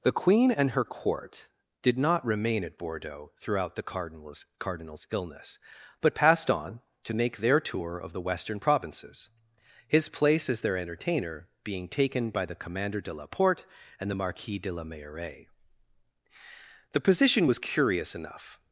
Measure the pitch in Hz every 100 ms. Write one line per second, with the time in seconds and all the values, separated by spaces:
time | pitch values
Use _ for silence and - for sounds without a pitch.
0 | 131 - - 214 254 185 139 127 120 -
1 | 101 80 - - - _ _ _ 127 120
2 | 147 170 123 107 113 110 85 - 85 80
3 | 78 73 73 _ - 101 90 - - 95
4 | 85 78 76 71 - _ 98 87 80 76
5 | - 107 90 73 - - - - - _
6 | 156 - 151 165 - 90 78 117 _ _
7 | - 110 120 - 113 147 - 98 85 87
8 | 87 92 90 90 - 104 - 147 80 -
9 | - - - _ _ _ _ - _ 160
10 | 156 - 147 160 - 117 107 92 87 82
11 | - 160 87 78 - _ 107 95 90 -
12 | 135 127 113 101 87 87 - 92 101 101
13 | 95 76 73 - 190 180 - - - -
14 | 101 98 92 - - 101 95 87 80 78
15 | 73 78 85 69 - _ _ _ _ _
16 | _ _ _ - - - - - _ 139
17 | - 180 262 220 156 120 - - 131 87
18 | 78 87 80 - - - _